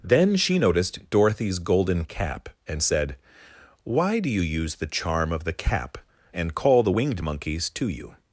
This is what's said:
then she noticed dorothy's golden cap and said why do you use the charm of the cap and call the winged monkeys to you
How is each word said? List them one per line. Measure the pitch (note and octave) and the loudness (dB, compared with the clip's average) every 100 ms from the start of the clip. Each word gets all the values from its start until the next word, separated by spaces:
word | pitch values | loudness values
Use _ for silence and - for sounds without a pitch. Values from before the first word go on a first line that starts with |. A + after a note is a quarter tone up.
then | - B2+ F#3+ | 4 4 4
she | G3 - F#3 | 2 0 2
noticed | G#2+ F2 F2 - - | 2 2 -2 -8 0
dorothy's | G#2 G#2+ G#2+ G#2+ F#2 | 4 4 2 -2 -4
golden | F2 F2+ F#2+ F2 | 0 2 2 0
cap | D#2+ - E2 B1+ - - - | -2 -4 -6 -6 -12 -16 -10
and | D2+ | -4
said | - D2+ D2 B1+ _ - - - - _ | 0 0 -2 -8 _ -20 -20 -20 -20 _
why | - B2 F#3 A3+ | -4 0 0 0
do | E3+ | 0
you | G2+ | 0
use | E2+ D#2 D#2+ | 0 -2 -4
the | - D#2+ | -6 -6
charm | - E2+ E2 D#2+ | -4 -2 0 0
of | E2 | -2
the | F2 | -4
cap | - - G2 B1 - _ _ _ | -4 -2 -2 -4 -14 _ _ _
and | F2+ E2 | -6 -6
call | - C#3+ B2+ | 0 4 6
the | G#2+ | 6
winged | G2 C#3+ G2 | 2 0 -2
monkeys | D#2 D2 D#2 D#2+ - | -4 -4 -4 -4 -6
to | - A#2+ | -4 -4
you | C#2 - - _ | -4 -12 -18 _